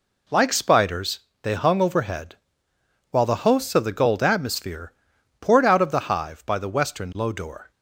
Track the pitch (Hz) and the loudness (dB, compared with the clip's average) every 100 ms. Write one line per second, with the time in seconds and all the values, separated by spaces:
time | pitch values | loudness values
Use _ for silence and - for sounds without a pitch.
0 | _ _ _ 160 254 - - 135 98 87 | _ _ _ 0 2 0 4 4 4 -2
1 | 98 - _ _ 107 104 151 190 185 175 | -8 -10 _ _ -6 0 0 2 0 0
2 | 104 85 82 - _ _ _ _ _ _ | -4 -8 -10 -20 _ _ _ _ _ _
3 | _ 131 117 120 220 262 262 156 110 98 | _ 0 2 2 2 2 2 0 0 0
4 | 127 104 143 214 123 - 95 80 85 _ | 0 2 0 0 -4 -6 -8 -12 -14 _
5 | _ _ _ _ - 240 247 185 170 147 | _ _ _ _ 4 4 6 4 2 -2
6 | - 90 78 80 - 101 98 120 147 - | -2 -4 -4 -12 -4 -4 -2 -2 -4 -6
7 | 92 95 113 95 80 - - _ | -10 -4 -6 -4 -10 -14 -20 _